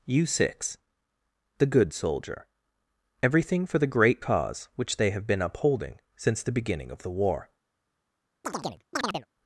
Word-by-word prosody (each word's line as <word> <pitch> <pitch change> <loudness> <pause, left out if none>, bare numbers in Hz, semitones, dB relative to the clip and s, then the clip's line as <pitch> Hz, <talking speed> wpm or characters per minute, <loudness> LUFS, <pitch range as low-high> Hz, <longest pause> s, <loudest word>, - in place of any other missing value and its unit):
u 140 +6 +3
six 150 - 0 0.8
"THE - - +6
GOOD - - +4
SOLDIER - - -4 0.7
everything 165 +8 +3
for 165 - +2
the 150 - +3
great 125 -3 +5
cause - - -1
which - - -2
they 105 -3 +3
have 100 +1 -6
been 100 -3 +1
upholding 135 - 0 0.2
since 115 0 0
the 130 - -2
beginning 105 - -3
of 65 - -14
the 90 - -7
war. 95 0 -1
115 Hz, 135 wpm, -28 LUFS, 100-145 Hz, 0.8 s, THE